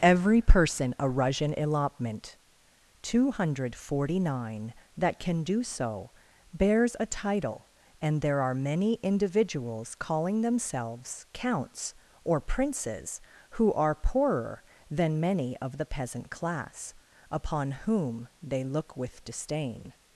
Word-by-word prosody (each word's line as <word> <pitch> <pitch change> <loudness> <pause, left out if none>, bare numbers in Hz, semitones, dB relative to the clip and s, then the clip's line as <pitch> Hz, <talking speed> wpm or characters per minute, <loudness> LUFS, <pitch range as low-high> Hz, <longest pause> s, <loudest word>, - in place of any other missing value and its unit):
Every 180 +6 +9
person 155 - +5
A 140 - +2
RUSSIAN 135 +3 +2
ELOPEMENT. 140 -7 -1 0.7
Two 245 +4 +4
hundred 145 - -1
forty 155 +5 0
nine 115 -3 -5 0.2
that 175 -2 +2
can 170 -2 -1
do 195 +9 +1
so 110 - -4 0.4
bears 215 +7 +4
a 220 - +1
title, 200 -2 -2 0.3
and 155 -1 +1
there 140 -2 +3
are 130 -1 +1
many 155 - +2
individuals 180 - +1
calling 170 +7 0
themselves 130 - -2
counts 250 0 -2 0.3
or - - +2
princes 270 +1 -3 0.3
who 220 -3 +4
are 155 0 +3
poorer 265 - 0 0.3
than 155 0 +1
many 170 -8 +1
of 135 +1 -6
the 155 - -2
peasant 125 -4 -7
class, 170 -7 -5 0.3
upon 145 -3 -2
whom 140 - -1
they 135 -1 -3
look 150 +3 -4
with 125 -1 -7
disdain. 130 +1 -6
155 Hz, 120 wpm, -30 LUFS, 130-195 Hz, 0.7 s, Every